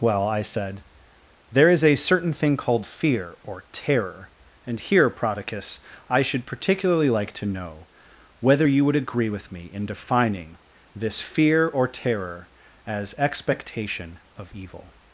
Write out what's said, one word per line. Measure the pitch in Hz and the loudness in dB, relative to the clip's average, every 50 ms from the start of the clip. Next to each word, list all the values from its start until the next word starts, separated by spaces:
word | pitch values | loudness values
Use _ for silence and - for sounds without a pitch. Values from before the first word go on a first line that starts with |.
Well, | 120 117 104 98 98 | 4 2 2 2 0
I | 107 110 107 | 0 -2 -2
said, | 104 - - 110 101 98 98 98 - - _ - - _ _ _ _ _ _ _ _ _ | -2 -2 -4 -4 -4 -6 -8 -12 -16 -20 _ -20 -20 _ _ _ _ _ _ _ _ _
there | 110 131 151 170 | 6 6 8 8
is | 180 151 156 | 8 6 6
a | 156 147 | 4 4
certain | - - - 185 175 170 170 147 | 4 4 2 2 2 2 -2 -2
thing | - 156 147 143 | 2 2 2 2
called | - - - 120 113 101 | 2 2 0 0 0 0
fear | - - - - 156 131 104 90 85 87 _ - | -4 -6 -2 0 0 0 0 -2 -8 -14 _ -12
or | - 95 90 - _ | -12 -12 -12 -12 _
terror; | - - - - 143 123 101 90 82 90 101 - - _ - - _ _ _ | -12 -6 -2 0 0 0 0 -4 -10 -14 -20 -20 -20 _ -20 -20 _ _ _
and | 131 117 113 | -8 -8 -8
here, | - - 202 185 151 120 | -2 2 4 4 4 4
Prodicus, | - - - 113 104 101 98 - 113 101 - - - - - - - - - - | 2 -2 -4 -2 -2 -4 -8 -8 -8 -8 -6 -8 -10 -10 -12 -20 -20 -20 -6 0
I | 123 131 135 | 2 2 2
should | - - 127 120 | 2 -2 -4 -4
particularly | - 127 - - - 190 185 - 185 175 160 156 135 | -6 -10 -4 0 0 0 2 2 0 2 2 2 2
like | 117 107 104 - - | 2 0 -2 -4 -6
to | - - | -6 -4
know | 104 98 95 90 82 78 80 82 _ _ _ - - - - - _ _ _ | -4 -4 -4 -8 -10 -14 -16 -20 _ _ _ -20 -20 -20 -20 -20 _ _ _
whether | 113 127 139 143 160 | 4 4 4 6 4
you | 143 135 139 143 | 4 4 4 4
would | 143 143 | 4 2
agree | 147 127 - - 120 117 110 | 0 -2 -2 -2 0 0 0
with | 104 95 - - | -2 -6 -8 -12
me | 92 87 85 87 - | -14 -14 -14 -10 -6
in | 101 104 | -6 -6
defining | 101 98 - - - 127 123 120 110 101 92 82 80 82 - _ _ _ _ _ _ _ | -6 -6 -10 -2 2 2 4 4 2 0 -4 -8 -14 -18 -20 _ _ _ _ _ _ _
this | 101 110 107 98 - | -6 -4 -4 -4 -4
fear | - - - - 156 151 156 160 160 | -6 -4 0 2 4 4 4 2 2
or | 165 151 135 127 127 | 0 0 0 0 0
terror | - - - 127 113 104 92 87 87 87 90 _ _ _ - - - _ _ | -2 -4 -2 -2 -2 -2 -4 -8 -10 -14 -16 _ _ _ -20 -20 -20 _ _
as | 110 107 104 104 98 - | -6 -6 -6 -6 -8 -4
expectation | - 139 143 - - - - 131 - - - - 117 107 98 - - 90 82 85 - _ _ _ | -2 -2 -2 -2 -4 -4 -4 -4 -4 -6 -10 -8 -8 -6 -6 -8 -10 -10 -14 -16 -20 _ _ _
of | - 101 85 | -18 -18 -16
evil. | - 101 92 87 - - 92 85 _ _ _ _ | -14 -14 -14 -14 -16 -18 -20 -20 _ _ _ _